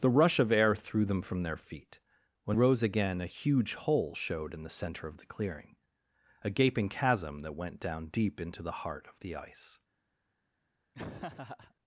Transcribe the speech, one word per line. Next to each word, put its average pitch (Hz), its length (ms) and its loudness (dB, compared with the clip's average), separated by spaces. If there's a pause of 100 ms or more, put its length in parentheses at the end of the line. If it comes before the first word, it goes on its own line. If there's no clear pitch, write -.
The 135 80 4
rush 151 300 6
of 113 120 4
air 110 220 6
threw 107 320 0
them 95 160 0
from 90 220 -4
their 80 140 -4
feet. - 420 -16 (440)
When 107 140 0
rose 120 300 4
again 98 400 0
a 87 60 -4
huge 135 480 0
hole 95 400 0
showed 78 400 -6
in 78 100 -10
the 80 60 -10
center - 380 -6
of 78 100 -10
the - 80 -20
clearing, 92 500 -8 (640)
a 107 80 -2
gaping 127 380 2
chasm 82 540 0
that 78 160 -8
went 87 240 -8
down 80 260 -6
deep 104 320 -2
into 85 240 -8
the 82 160 -6
heart 76 280 -8
of - 120 -20
the 85 160 -10
ice. - 440 -16 (2000)